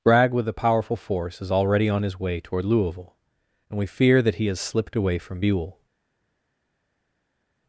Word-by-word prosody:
Bragg 120 Hz, +2 st, +6 dB
with 120 Hz, -2 st, -1 dB
a 110 Hz, -, -2 dB
powerful 115 Hz, 0 st, +1 dB
force 90 Hz, -3 st, -6 dB
is 95 Hz, -, -8 dB
already 100 Hz, +3 st, +3 dB
on 100 Hz, -1 st, 0 dB
his 100 Hz, -2 st, -5 dB
way 90 Hz, -2 st, -4 dB
toward 90 Hz, +2 st, -5 dB
Louisville, 90 Hz, -5 st, -1 dB, 0.5 s
and 105 Hz, -, -8 dB
we 100 Hz, -, -1 dB
fear 130 Hz, +5 st, +4 dB
that 110 Hz, -2 st, +1 dB
he 110 Hz, -, -2 dB
has 95 Hz, -3 st, -3 dB
slipped 110 Hz, +3 st, -3 dB
away 95 Hz, -6 st, 0 dB
from 90 Hz, +1 st, -12 dB
Buell." 95 Hz, -2 st, -2 dB
100 Hz, 170 wpm, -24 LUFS, 90-115 Hz, 0.5 s, Bragg